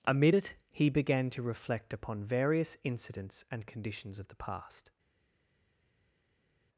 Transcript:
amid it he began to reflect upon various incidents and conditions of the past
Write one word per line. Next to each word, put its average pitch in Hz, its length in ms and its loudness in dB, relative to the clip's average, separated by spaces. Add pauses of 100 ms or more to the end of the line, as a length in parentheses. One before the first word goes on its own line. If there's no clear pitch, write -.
amid 143 300 6
it 196 220 2 (160)
he 147 180 4
began 135 420 2
to 123 120 -8
reflect 117 500 -4
upon 107 300 -6
various 139 640 0
incidents 113 640 -8
and 113 160 -8
conditions 104 540 -8
of - 80 -14
the - 80 -20
past - 560 -12 (1900)